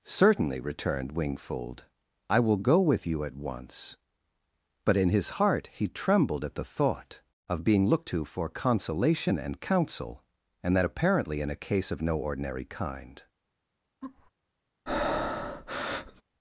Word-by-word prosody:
"Certainly," 130 - +4
returned 65 +2 -3
Wingfold; 70 -5 -5 0.4
"I 115 - +6
will 110 -3 +4
go 130 - +5
with 145 - +3
you 80 -3 -2
at 65 -2 -9
once." 65 -3 -8 0.9
But 105 - +5
in 95 -2 +4
his 100 -1 +2
heart - - +2
he - - -1
trembled - - +2
at - - -8
the - - -4
thought - - -2 0.3
of 85 -2 -3
being 100 -3 +5
looked 165 +9 +2
to 85 -3 -1
for 70 - -5
consolation 155 - +1
and 70 0 -6
counsel, 180 -5 -1 0.4
and 90 +2 +2
that 90 - +5
apparently 125 - +1
in 75 -1 -2
a 75 - -7
case 95 -2 0
of - - -7
no 80 0 0
ordinary 70 -4 -4
kind. 65 -1 -9
80 Hz, 135 wpm, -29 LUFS, 70-105 Hz, 0.9 s, I